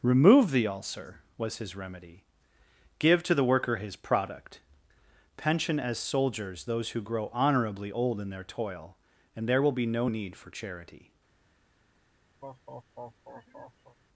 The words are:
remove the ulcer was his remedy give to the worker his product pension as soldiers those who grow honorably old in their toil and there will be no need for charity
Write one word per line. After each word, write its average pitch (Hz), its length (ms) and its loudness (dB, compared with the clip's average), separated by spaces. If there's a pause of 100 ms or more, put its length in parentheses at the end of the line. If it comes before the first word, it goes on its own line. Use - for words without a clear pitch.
remove 165 460 8
the 127 160 2
ulcer 98 560 -8 (160)
was 113 200 -6
his 95 180 -10
remedy 90 480 -12 (760)
give 165 220 6
to 175 140 2
the 139 80 4
worker 123 320 4
his 101 220 -8
product - 640 -4 (720)
pension 160 420 0
as 123 220 -2
soldiers 110 640 -2
those 117 280 -4
who 117 100 -4
grow 107 320 -6
honorably 117 580 0
old 117 300 -2
in 101 100 -6
their 95 140 -10
toil 92 520 -10 (400)
and 113 140 -4
there 131 120 4
will 143 100 4
be 123 160 -2
no 117 200 0
need 110 300 -4
for - 160 -20
charity - 640 -14 (3000)